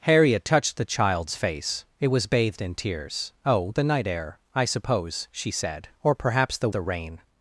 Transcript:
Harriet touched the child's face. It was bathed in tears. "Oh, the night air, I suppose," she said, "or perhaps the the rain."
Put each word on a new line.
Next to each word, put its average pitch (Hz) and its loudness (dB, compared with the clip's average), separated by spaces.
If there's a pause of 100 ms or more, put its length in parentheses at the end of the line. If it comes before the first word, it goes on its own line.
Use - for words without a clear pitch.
Harriet 156 6
touched - 2
the 123 -2
child's 92 0
face. - -4 (140)
It 143 0
was 127 2
bathed 113 0
in 90 -4
tears. 80 -6 (120)
"Oh, 104 2
the 147 0
night 143 0
air, 85 -6 (160)
I 131 2
suppose," 101 -2
she - -6
said, 80 -6 (120)
"or 147 2
perhaps 131 0
the 120 0
the 101 -4
rain." 85 -6 (200)